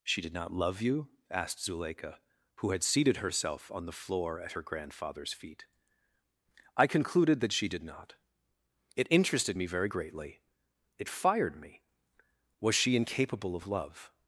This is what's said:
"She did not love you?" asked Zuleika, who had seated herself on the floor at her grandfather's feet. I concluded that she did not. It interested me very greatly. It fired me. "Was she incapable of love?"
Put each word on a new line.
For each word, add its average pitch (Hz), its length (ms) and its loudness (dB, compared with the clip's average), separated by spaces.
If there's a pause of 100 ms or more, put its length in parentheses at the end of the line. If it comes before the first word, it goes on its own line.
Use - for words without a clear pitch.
"She - 180 0
did 82 120 -8
not 85 200 -4
love 92 280 0
you?" 139 280 0 (200)
asked 90 340 -4
Zuleika, 82 560 -6 (360)
who 104 160 0
had 95 120 0
seated 139 340 6
herself 85 540 -4
on 98 140 -6
the 85 60 -8
floor 85 480 -4
at 87 140 -10
her 85 100 -6
grandfather's 73 720 -8
feet. - 320 -16 (1080)
I 135 120 6
concluded 156 520 4
that 110 140 0
she 104 140 0
did 87 160 -4
not. - 320 -16 (800)
It 127 140 0
interested 156 480 4
me 90 120 -2
very 90 220 0
greatly. 80 540 -6 (580)
It - 100 -8
fired 185 520 0
me. - 220 -18 (760)
"Was 110 140 4
she 127 220 4
incapable 113 600 0
of 85 100 -8
love?" 82 460 -6 (160)